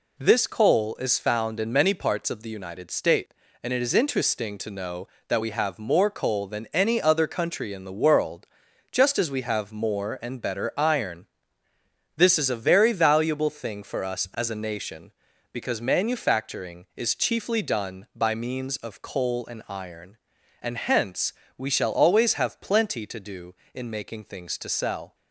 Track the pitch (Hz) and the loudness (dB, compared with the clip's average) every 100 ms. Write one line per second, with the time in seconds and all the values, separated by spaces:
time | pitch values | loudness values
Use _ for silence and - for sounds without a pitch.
0 | _ _ 139 240 - - 208 120 107 - | _ _ 4 4 2 4 6 6 2 -4
1 | 127 - 139 120 113 110 110 127 180 190 | -2 0 2 2 0 -2 0 2 2 2
2 | 123 104 - 113 110 107 90 85 92 - | 0 0 -2 -6 -6 -8 -8 -10 -10 -2
3 | 170 147 - _ _ _ 123 123 120 185 | 2 2 0 _ _ _ -4 -2 2 2
4 | 285 202 - - 110 101 - 95 92 90 | 2 0 0 -2 -4 -6 -8 -6 -6 -6
5 | 95 _ _ 117 113 107 101 95 110 156 | -8 _ _ 0 0 0 -2 -2 0 2
6 | 202 - 127 104 98 107 113 160 202 233 | 2 0 0 0 -2 -6 -4 0 2 2
7 | 147 156 156 - 170 - 113 98 95 98 | 4 4 2 0 -4 -4 -6 -6 -8 2
8 | 147 143 82 85 _ _ _ _ _ - | 6 6 4 -6 _ _ _ _ _ 2
9 | 262 - 160 135 123 110 101 107 110 101 | 2 4 0 -2 0 -2 -2 -4 -2 0
10 | 101 131 123 127 104 95 110 - 156 151 | -4 -6 -8 -4 -4 -2 -4 0 2 2
11 | 98 85 - _ _ _ _ _ _ _ | -2 -8 -18 _ _ _ _ _ _ _
12 | _ - 180 165 131 117 120 185 226 190 | _ 2 4 4 -2 0 4 6 4 4
13 | 156 156 160 147 151 - 117 104 101 110 | 4 4 2 0 -2 -2 -6 -6 -6 -4
14 | 95 92 - - 117 107 110 107 - 82 | -4 -4 -6 -4 -4 -2 -2 -4 -6 -12
15 | 95 _ _ _ _ 127 131 110 120 156 | -16 _ _ _ _ -8 -4 -4 2 2
16 | 220 247 - 113 - 104 90 85 - - | 2 -2 0 0 -2 -10 -8 -12 -16 -8
17 | 120 - - 233 - 226 139 110 95 95 | -6 -4 -2 -2 0 -2 0 -2 -2 -8
18 | 92 117 113 113 120 131 131 131 117 - | -16 -2 0 0 -4 -4 -4 -6 -8 -12
19 | - 143 127 123 120 117 - 98 92 85 | -4 0 0 -2 -4 -12 -10 -8 -8 -12
20 | 92 107 _ _ _ _ 120 120 - 254 | -18 -20 _ _ _ _ -6 -6 0 0
21 | 104 90 - _ _ - 135 - 117 104 | 0 -4 -6 _ _ -8 -4 0 0 4
22 | 156 208 233 - 123 - - 208 220 120 | 6 6 2 0 -2 -4 0 2 2 -4
23 | 107 113 98 92 87 - _ 135 120 110 | -6 -8 -8 -8 -10 -16 _ -8 -4 -6
24 | 104 110 104 95 87 - 101 - 120 90 | -6 -10 -10 -12 -8 -8 -6 -2 -2 -4
25 | 87 _ _ | -8 _ _